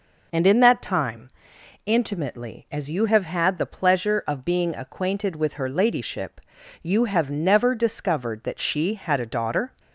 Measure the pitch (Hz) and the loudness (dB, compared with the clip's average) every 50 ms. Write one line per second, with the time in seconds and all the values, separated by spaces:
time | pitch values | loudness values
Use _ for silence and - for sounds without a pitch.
0 | _ _ _ _ _ _ - 165 170 190 208 240 247 240 247 247 - - 196 165 | _ _ _ _ _ _ -2 2 4 4 6 6 6 6 4 2 -2 -2 -2 -2
1 | 139 120 113 110 113 127 _ _ _ - - - - - - _ _ 208 220 240 | -2 -2 -6 -10 -18 -20 _ _ _ -20 -20 -20 -20 -20 -20 _ _ 0 0 0
2 | 226 - 208 175 151 123 - 120 120 113 - - - _ - 147 139 139 156 185 | 0 0 -4 -4 -4 -6 -6 -8 -10 -10 -10 -12 -14 _ -6 -6 -4 -4 -2 -2
3 | 220 202 220 208 185 156 175 175 165 180 185 165 143 - - - - 185 190 180 | 2 4 4 2 2 2 -2 2 2 0 2 0 -4 -4 -4 0 2 2 4 4
4 | - 208 214 208 - - 147 131 127 170 175 180 175 170 - 90 127 _ - - | 2 -2 -2 -2 -2 -4 -6 -4 -2 -2 0 0 0 -2 -2 -6 -10 _ -8 -4
5 | 185 185 196 196 - 196 165 151 156 151 - - 135 131 131 160 202 233 180 139 | -2 -2 -2 -2 -2 -4 -2 0 -2 -2 -2 -4 -6 -2 0 2 2 2 0 -2
6 | 113 - - - 95 87 _ - - _ _ - - - - - - 165 190 220 | -4 -4 -6 -6 -6 -8 _ -18 -20 _ _ -20 -20 -20 -20 -12 -4 0 0 0
7 | 240 208 196 180 147 135 143 147 160 180 202 214 240 247 254 214 233 220 - - | 0 2 2 0 0 0 -2 -2 2 4 4 4 4 2 0 0 0 0 0 0
8 | - 190 165 135 123 120 110 110 - 127 - - - - - 147 156 190 220 208 | 0 0 -2 0 -2 -4 -6 -4 -6 -6 -4 -2 -4 -2 0 0 0 -2 -2 -4
9 | - 170 151 131 120 117 - 120 113 113 123 180 240 262 _ _ _ _ | -2 -2 -2 -2 -2 -4 -4 -2 -2 0 0 -2 -2 -4 _ _ _ _